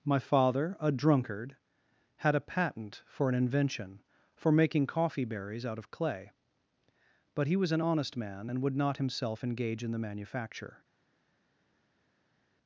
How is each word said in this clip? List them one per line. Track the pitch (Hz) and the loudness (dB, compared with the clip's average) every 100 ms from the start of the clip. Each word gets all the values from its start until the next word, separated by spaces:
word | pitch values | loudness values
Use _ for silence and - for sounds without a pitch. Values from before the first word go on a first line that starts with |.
My | 143 139 | 2 0
father, | - 139 127 127 165 196 | 4 4 4 2 -2 0
a | 151 | 0
drunkard, | 135 147 139 120 104 127 - _ _ _ _ _ _ | 2 4 4 2 -8 -10 -14 _ _ _ _ _ _
had | 151 | 2
a | 143 | 2
patent | - - 170 - 107 - | -2 -2 -2 -4 -12 -14
for | _ - 135 | _ -2 0
an | |
invention, | 127 123 139 139 - 95 98 _ _ _ | 2 2 2 0 -2 -10 -14 _ _ _
for | _ 160 | _ 4
making | 156 160 151 139 | 6 4 2 0
coffee | 165 165 - | 0 -2 -2
berries | 120 107 98 113 | -4 -6 -6 -6
out | 120 110 | -6 -8
of | - | -10
clay; | - 160 98 101 _ _ _ _ _ _ _ _ _ _ | -4 -4 -4 -10 _ _ _ _ _ _ _ _ _ _
but | - 143 | -2 0
he | |
was | 190 180 | 2 2
an | 160 | 2
honest | 165 160 131 | 2 2 0
man | 123 104 98 113 | -4 -6 -8 -6
and | 127 | -2
would | 139 135 | 0 2
not | 143 131 | 0 0
himself | 135 - 120 110 | -2 -2 -4 -2
engage | 123 117 117 113 | -4 -2 -2 -2
in | 117 | -4
the | 113 | -4
manufacture. | 110 104 101 131 113 - - - _ _ _ _ _ _ _ _ _ _ _ _ _ _ _ _ _ _ | -4 -6 -8 -8 -8 -10 -14 -16 _ _ _ _ _ _ _ _ _ _ _ _ _ _ _ _ _ _